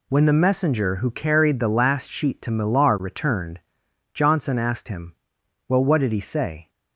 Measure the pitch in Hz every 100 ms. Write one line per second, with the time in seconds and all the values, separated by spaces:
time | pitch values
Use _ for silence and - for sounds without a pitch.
0 | _ 139 151 151 180 196 160 113 98 92
1 | 123 - 156 156 151 131 113 110 127 139
2 | - - 147 - - 110 107 123 143 104
3 | 92 - 151 107 85 85 _ _ _ _
4 | _ - 147 156 - 123 117 120 - 90
5 | 85 _ _ _ _ _ _ 127 135 156
6 | 131 107 - 156 107 80 - _ _